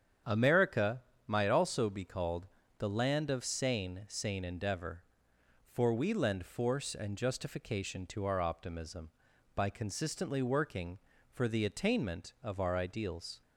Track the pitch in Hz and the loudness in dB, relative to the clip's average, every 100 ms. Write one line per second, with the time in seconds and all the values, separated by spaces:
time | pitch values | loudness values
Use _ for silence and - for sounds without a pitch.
0 | _ _ - 107 127 170 190 - 104 127 | _ _ -2 4 6 6 6 4 2 0
1 | - _ - 107 101 139 180 - 110 98 | -12 _ -2 2 4 4 2 0 0 -2
2 | 92 95 85 87 95 - _ _ 107 104 | -6 -2 -2 -2 -6 -20 _ _ -2 0
3 | 131 147 147 131 - - 135 117 92 92 | 2 0 0 -2 -2 -2 0 0 -2 -6
4 | 101 - 110 98 90 87 98 90 85 85 | -8 -4 -2 -2 -4 -2 0 0 -4 -8
5 | _ _ _ _ _ _ _ - 120 117 | _ _ _ _ _ _ _ 2 2 4
6 | 175 226 120 95 90 - 120 139 - - | 0 2 2 0 -6 -2 0 0 -4 -6
7 | 101 101 127 - - - - 104 95 95 | -6 0 0 -2 -8 -10 -4 -4 -2 -6
8 | 90 - 98 95 85 82 95 85 80 87 | -6 -2 0 2 2 -2 -6 -8 -8 -10
9 | 80 _ _ _ _ - 101 - 107 - | -12 _ _ _ _ -2 0 0 -6 -2
10 | 156 - 175 135 123 135 156 98 87 92 | -4 -4 -2 0 2 2 2 -4 -6 -8
11 | _ _ _ - 120 113 104 - 202 247 | _ _ _ -2 2 2 0 2 2 2
12 | 107 87 - _ 113 95 90 90 92 113 | 0 -4 -10 _ -6 0 2 2 0 -2
13 | 101 82 - - _ | -4 -4 -10 -14 _